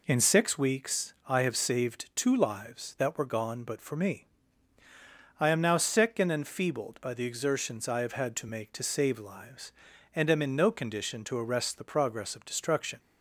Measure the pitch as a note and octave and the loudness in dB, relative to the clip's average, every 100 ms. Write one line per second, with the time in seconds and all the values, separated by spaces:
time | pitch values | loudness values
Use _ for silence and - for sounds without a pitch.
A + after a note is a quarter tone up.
0 | - B2+ - G3 A3 - C#3 C3+ - - | 2 4 6 6 4 0 0 0 -4 -6
1 | - _ - C3 B2+ A2+ - B2 A#2+ - | -6 _ 0 2 2 0 0 2 0 -4
2 | - - B3 B3+ C3 G2+ A2+ - - - | -8 0 2 4 2 0 -12 -14 -14 -2
3 | C3+ - C3 A2+ A2+ A#2+ A#2 A2 - D3+ | -2 0 -2 -2 -2 -6 -8 -10 -8 -4
4 | F#3+ C#3+ _ _ _ _ _ _ - - | -2 -4 _ _ _ _ _ _ -20 -20
5 | - - - _ D#3 D#3+ E3+ E3+ - - | -20 -20 -20 _ 2 4 4 2 4 4
6 | A3+ - F#3 D3+ D3 - F3+ A#2+ G#2 - | 2 2 0 0 -4 -2 -2 -2 -10 -10
7 | C3+ A#2+ A#2+ A#2 C#3 C3+ - A2+ - A#2+ | -8 -4 -4 -2 -2 0 -2 -6 -4 -2
8 | A#2+ C3+ B2+ A2+ A2+ A2+ G#2+ - - - | -2 -4 -4 -4 -8 -10 -10 -8 -4 0
9 | C#3 A2 G2+ G2 G#2+ - - _ - - | 0 0 -8 -16 -18 -16 -18 _ -20 -20
10 | _ E3 D3+ D#3 C#3+ C3+ G3+ A3 A#2 G#2 | _ -2 4 4 2 4 2 2 -6 -4
11 | - A#2+ G#2+ B2 A2+ B2 - - - D3+ | -6 -8 -6 -4 0 -2 -2 -8 -2 0
12 | C3+ A2 G#2 - - - - D#3 - - | 0 -2 -8 -10 -8 -6 0 0 -2 -10
13 | _ _ | _ _